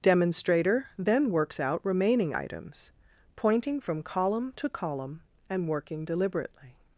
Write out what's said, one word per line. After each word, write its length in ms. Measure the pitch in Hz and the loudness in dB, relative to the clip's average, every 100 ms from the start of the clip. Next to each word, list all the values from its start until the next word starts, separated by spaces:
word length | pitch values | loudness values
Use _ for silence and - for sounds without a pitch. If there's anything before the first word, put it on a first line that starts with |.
Demonstrator 840 | 190 180 175 165 - 170 170 240 262 - | 6 6 4 0 2 2 4 0 -2 -4
then 320 | 190 247 277 | 0 2 2
works 300 | 170 151 - | 2 0 -2
out 260 | 135 156 | -2 -2
remaining 480 | 196 185 196 247 165 | 0 2 4 2 2
items, 600 | 113 67 82 - - - _ _ _ _ | -2 -6 -10 -12 -14 -16 _ _ _ _
pointing 460 | - 220 226 285 285 | -2 2 2 0 -4
from 240 | - 156 | -4 -6
column 500 | - - 185 220 254 - | -4 0 0 0 -4 -6
to 120 | 294 | -6
column 540 | - 170 139 135 156 _ _ _ | -4 -4 -4 -6 -12 _ _ _
and 200 | 185 165 | -2 0
working 360 | 151 - 156 | -2 -4 -8
deliberately. 720 | 156 170 190 175 - - 127 - _ | -2 0 0 -2 -6 -12 -20 -20 _